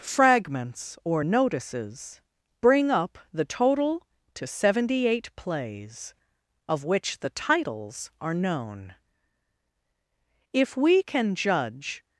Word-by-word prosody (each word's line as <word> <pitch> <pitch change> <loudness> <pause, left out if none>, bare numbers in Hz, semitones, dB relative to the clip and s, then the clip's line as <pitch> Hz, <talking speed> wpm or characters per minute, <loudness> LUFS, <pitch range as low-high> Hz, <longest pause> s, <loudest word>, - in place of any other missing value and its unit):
Fragments 180 - +2
or 165 -2 0
notices 145 - -2 0.4
bring 275 +4 +6
up 180 -9 0
the 155 -1 -2
total 290 - +1 0.3
to - - -9
seventy 240 +5 +1
eight 230 0 -1
plays 115 - -8 0.5
of 155 -3 -2
which 190 +4 -1
the - - -5
titles 125 - -2
are 160 +1 -4
known. 115 - -5 1.6
If 265 0 +1
we 340 +8 +6
can 240 - -1
judge 145 - -2
185 Hz, 105 wpm, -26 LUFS, -, 1.6 s, bring